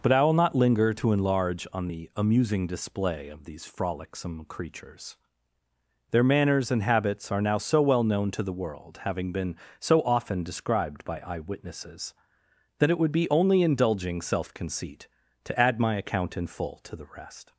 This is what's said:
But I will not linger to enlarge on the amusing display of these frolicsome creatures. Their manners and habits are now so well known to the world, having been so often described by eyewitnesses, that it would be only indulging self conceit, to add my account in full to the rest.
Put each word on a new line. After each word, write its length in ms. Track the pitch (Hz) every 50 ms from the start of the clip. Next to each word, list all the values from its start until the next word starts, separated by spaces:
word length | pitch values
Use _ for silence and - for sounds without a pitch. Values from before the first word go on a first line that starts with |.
But 100 | - 131
I 120 | 131 135 143
will 100 | 156 160
not 220 | 165 170 170 -
linger 380 | 131 123 123 120 107 110 113 110
to 180 | - - 117
enlarge 560 | 107 98 98 95 95 95 92 90 90 87 - - -
on 140 | 92 90
the 240 | 87 85 82 80 - _
amusing 520 | - 104 107 113 123 127 101 104 95 92
display 600 | 85 90 82 - - _ 98 98 90 82 73 71
of 160 | 71 76 78 71
these 220 | 71 78 73 -
frolicsome 800 | - - - 95 87 82 73 82 _ - - - 90 82 80 78
creatures. 720 | _ - - 90 78 - - - 69 78 - - - - _ _ _ _ _ _ _ _ _ _ _ _ _ _ _ _ _ _ _
Their 120 | - 117 123
manners 480 | 131 139 147 143 143 143 139 127 -
and 100 | 135 113
habits 480 | 98 120 117 113 104 104 101 - - -
are 120 | 104 101
now 160 | 104 104 107
so 240 | 104 - - - 156
well 200 | 147 139 131 120
known 300 | 117 110 104 101 101 101
to 120 | - - 98
the 100 | 98 90
world, 460 | 90 92 80 73 69 - - - - -
having 280 | 104 90 92 92 92
been 260 | 90 95 92 90 85 - - - -
so 240 | _ - - 160 160
often 400 | - 123 120 120 - - 101 90
described 640 | 85 87 87 - _ - 113 104 85 76 73 73 -
by 160 | - 82 78
eyewitnesses, 920 | - 87 90 82 76 90 101 - - 87 - - - - 85 87 - - _ _ _ _ _ _ _ _ _ _ _ _ _
that 120 | _ 147 147
it 80 | 170
would 140 | 165 165 156
be 180 | 147 165 170 -
only 320 | 147 160 185 190 190 185
indulging 600 | 175 165 143 113 127 113 110 95 90 90 87 87
self 320 | - - - 87 82 - _
conceit, 540 | - 117 98 - - - 76 73 _ - _ _ _ _ _ _ _ _
to 160 | - - -
add 200 | 120 127 117 110
my 160 | 120 113 107
account 420 | 101 - - - 98 90 87 -
in 100 | 98 87
full 320 | 87 - - 87 - - - _
to 120 | - -
the 100 | 82 76
rest. 420 | - - - 78 - - - - _ _